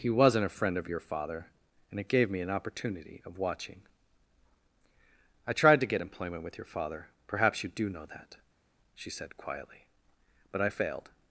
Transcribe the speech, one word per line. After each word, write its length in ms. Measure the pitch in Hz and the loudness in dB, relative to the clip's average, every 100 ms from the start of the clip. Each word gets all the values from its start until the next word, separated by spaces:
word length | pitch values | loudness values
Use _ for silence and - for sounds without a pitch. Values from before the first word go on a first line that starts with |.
He 80 | 120 | 2
wasn't 380 | 113 135 110 101 | 8 8 8 0
a 20 | |
friend 300 | - 101 90 | 0 0 0
of 80 | 82 | -2
your 120 | 82 | -6
father, 520 | - 78 76 82 - _ _ _ _ | -4 -6 -4 -8 -10 _ _ _ _
and 80 | 101 | -10
it 80 | 98 | 2
gave 240 | 127 113 | 4 4
me 100 | 95 | 0
an 80 | 90 | -2
opportunity 720 | 98 - - 120 92 76 - | -4 -4 -6 -6 -6 -10 -16
of 140 | - 90 | -16 -4
watching. 460 | 92 85 - 92 - _ _ _ _ _ _ _ _ _ _ _ _ _ _ _ | -4 -4 -10 -14 -20 _ _ _ _ _ _ _ _ _ _ _ _ _ _ _
I 80 | - | -6
tried 260 | 117 156 151 | 6 8 8
to 40 | |
get 160 | 120 104 | 4 -2
employment 400 | 87 - 90 85 | -4 -8 -6 -6
with 160 | 82 - | -8 -12
your 80 | |
father. 440 | - 92 76 78 - _ - | -8 -6 -6 -8 -14 _ -8
Perhaps 340 | 101 110 - | 2 2 2
you 80 | 92 | -8
do 180 | - 104 | -4 -4
know 200 | 87 78 | -4 -12
that," 300 | - - - _ _ _ _ _ | -16 -20 -20 _ _ _ _ _
she 140 | - - | -16 -12
said 300 | - - - | -10 -12 -10
quietly, 480 | - 71 - - _ _ _ _ _ _ _ | -8 -8 -10 -20 _ _ _ _ _ _ _
"but 80 | 95 | 0
I 80 | 101 | 0
failed. 440 | - 87 67 - _ _ | 2 -2 -2 -12 _ _